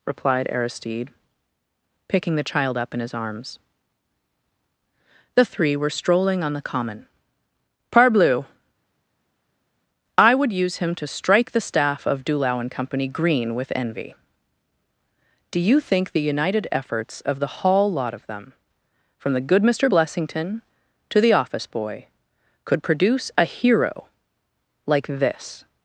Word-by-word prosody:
replied 130 -2 -1
Aristide, 120 0 -5 1.0
picking 175 -3 0
the 150 - -1
child 135 -5 -1
up 120 0 -5
in 120 - -4
his 120 0 -7
arms 115 +1 -8 1.7
the 250 - +6
three 155 -11 0
were 150 +1 -1
strolling 180 +3 +1
on 150 - -2
the 145 0 -5
common 115 -6 -6 0.8
"Parbleu! 240 -2 +5 1.7
I 235 +4 +8
would 275 -5 +1
use 180 -1 -1
him 170 -1 -2
to 150 - -7
strike 210 - +2
the 230 - +1
staff 145 -7 -1
of 135 -1 -1
Dulau 130 -4 -1
and 125 +1 -6
Company 135 +1 -4
green 135 -6 -1
with 130 +2 -5
envy. 120 -3 -6 1.4
Do 175 - -2
you 235 +12 +4
think 185 -8 -1
the 160 - +1
united 150 +8 -1
efforts 115 -4 -4
of 140 0 -3
the 140 - -5
hall 195 +2 +3
lot 125 -8 -3
of 110 - -17
them, 110 +5 -12 0.6
from 140 - -3
the 130 - 0
good 185 +11 +3
Mister 240 +3 +3
Blessington 165 - 0 0.5
to 210 - +4
the 230 -1 +6
office - - 0
boy, 110 -2 -7 0.6
could 150 - 0
produce 190 - +1
a 170 - +6
hero 245 +6 +1 0.8
like 150 -1 +1
this? 140 -1 -4
150 Hz, 135 wpm, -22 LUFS, 130-190 Hz, 1.7 s, I